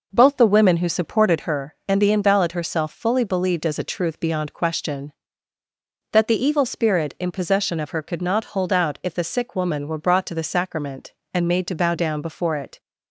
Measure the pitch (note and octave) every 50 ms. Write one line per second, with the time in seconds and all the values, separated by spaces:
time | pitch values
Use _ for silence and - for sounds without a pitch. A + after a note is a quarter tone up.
0 | _ _ - A3 B3 C#4+ - - A#3+ G3+ G3 G#3+ G#3+ F#3 E3+ E3 F3 E3+ - -
1 | E3 - - G#3+ G#3+ G3 E3+ D3+ - - D3+ C#3+ C#3 C#3+ _ _ _ - G3 G3
2 | G#3 G3+ G#3+ G#3 G3 G3+ G3+ G3+ F3+ E3 - F3 E3 - - E3+ D#3 D#3 - _
3 | - A3+ B3 C4 A#3+ F#3+ F#3+ F3+ F3+ F#3 F3+ D#3+ - D#3 D3+ - D3 - - -
4 | F#3 E3 D#3+ _ - D#3+ D#3+ D#3 D3+ D3+ _ - - E3 E3 - - D#3+ C#3+ C#3
5 | C#3 D3 _ _ _ _ _ _ _ _ _ _ _ _ _ _ _ _ _ _
6 | _ _ - G#3+ G#3+ - A3+ - A#3 C#4+ D4 D4+ C4 - - _ A#3 A3 G3 E3+
7 | D#3 D3 - _ F3+ F3+ - - F3 - G3 G3+ - - F3 D#3+ D3+ - - D#3+
8 | - - F3 D#3+ F3 F3 F#3+ A3 G#3+ - - G3 F#3 F3 F#3+ F3+ F3 D#3 C#3+ -
9 | - F3 - - E3 - - B3 A#3+ - - F#3 F3+ F3+ D#3 D3 C#3+ D3 D#3+ D#3
10 | - F#3 F3+ F#3+ F#3 - E3 D#3+ D#3+ - - F3+ F#3 - - D#3+ D3 C#3 C3+ C3+
11 | - - _ _ _ _ - F3+ F3 E3+ F3 F3+ F3+ - F3+ D#3 F3 E3+ E3+ F3
12 | E3+ D#3+ D#3 D3+ D3 D#3+ - - F3+ E3 D#3 D3 C3 - - _ _ _ _ _
13 | _ _